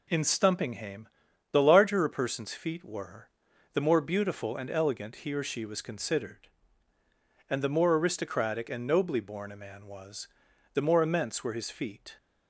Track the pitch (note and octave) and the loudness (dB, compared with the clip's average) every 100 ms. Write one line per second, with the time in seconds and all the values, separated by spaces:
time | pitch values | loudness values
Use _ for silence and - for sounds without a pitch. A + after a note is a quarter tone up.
0 | _ E3 D3+ - G3 F3+ C#3+ G#2 G#2+ G2+ | _ -2 0 2 2 2 -4 -6 -10 -12
1 | A2 _ _ _ _ C#3+ C#3+ F3+ G#3 G3+ | -18 _ _ _ _ 4 10 8 8 2
2 | D#3 - B2 - G#2+ - E3 E3 B2 G#2 | 0 0 -4 -4 -10 -8 -8 -8 -10 -10
3 | F#2 G#2+ - _ _ _ _ C#3+ D3 E3 | -10 -14 -20 _ _ _ _ 0 4 4
4 | C#3+ F#3 G3 - A2 C#3 C3 D#3+ D#3+ A#2+ | 4 0 0 -2 -6 -4 -4 0 0 -2
5 | G#2+ - D3 C#3+ C3+ A#2+ G#2+ G#2+ - G#2 | -8 -10 -6 -4 -4 -6 -6 -8 -10 -10
6 | - D#3 G2 - _ _ _ _ _ _ | -2 -2 -2 -14 _ _ _ _ _ _
7 | _ _ _ _ _ C#3 C#3 D3+ F3 D#3+ | _ _ _ _ _ -2 0 2 4 4
8 | E3+ - D#3+ C3+ A2 A2 A#2 B2 B2 E3+ | 2 -2 -4 -2 -2 -2 -6 -8 0 2
9 | F3 B2+ G2+ G#2 G2+ G#2 G2+ G2+ G#2 G2 | 2 -2 -4 -10 -10 -12 -16 -16 -16 -16
10 | G2 G#2 - _ _ _ _ - D3 E3+ | -14 -14 -16 _ _ _ _ -2 2 4
11 | D#3+ E3+ A#2+ - B2 A2 - - B2 G2 | 4 0 -2 -4 -6 -6 -8 -8 -8 -8
12 | - - _ _ | -20 -20 _ _